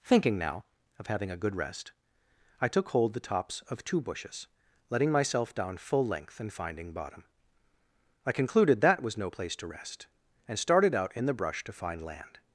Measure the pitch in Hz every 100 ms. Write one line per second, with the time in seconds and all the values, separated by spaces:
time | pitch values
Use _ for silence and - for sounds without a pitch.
0 | - 240 139 98 80 82 - _ _ -
1 | - 104 98 90 104 95 71 - - _
2 | _ _ _ _ _ _ 127 190 190 127
3 | 113 113 - 95 - - - 117 - 180
4 | 110 - - - - _ _ _ _ 120
5 | 151 147 139 127 117 - 92 92 - 139
6 | 123 80 76 - 110 - 85 80 85 82
7 | 71 - _ _ _ _ _ _ _ _
8 | _ _ - - 131 220 185 113 160 190
9 | 113 107 95 - 90 - 85 80 - -
10 | - _ _ _ - 110 - 175 196 117
11 | 92 - 135 120 85 - - - 90 85
12 | 80 78 - - _